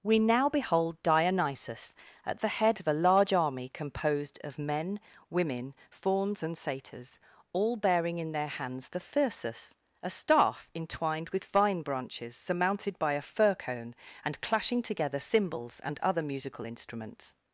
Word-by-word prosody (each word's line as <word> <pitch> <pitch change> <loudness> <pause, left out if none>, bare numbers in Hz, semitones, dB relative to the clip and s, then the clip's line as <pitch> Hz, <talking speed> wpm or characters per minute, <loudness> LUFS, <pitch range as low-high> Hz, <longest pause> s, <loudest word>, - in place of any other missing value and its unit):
We 220 +2 +5
now 230 +5 +5
behold 165 - +1
Dionysus 160 -7 +2 0.3
at - - -4
the 220 - 0
head 220 -1 +4
of 185 - -14
a 150 +1 +2
large 195 +2 +6
army 140 -8 +1
composed 145 0 -3
of 145 -2 -9
men, 155 +7 -3 0.3
women, 140 -7 -2 0.2
fauns, 195 +1 -1
and 165 +1 -3
satyrs, 135 -4 -7 0.3
all 215 +6 +1
bearing 175 -5 +2
in 160 -1 -4
their 150 -1 -2
hands 130 -3 -7
the 180 - -5
Thyrsus 280 +7 -2 0.3
(a - - -4
staff 310 -1 +4
entwined 165 0 -3
with 190 0 -3
vine 200 -4 +3
branches 130 -4 -5
surmounted 180 +5 0
by 150 -2 +1
a 145 - -1
fir 210 +6 +3
cone), 120 -8 -7 0.3
and 150 0 -4
clashing 225 +2 +1
together 155 - -2
cymbals 165 - 0
and 145 +1 -5
other 180 -3 +1
musical 135 -4 -6
instruments. 115 -1 -10
165 Hz, 150 wpm, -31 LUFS, 140-195 Hz, 0.3 s, large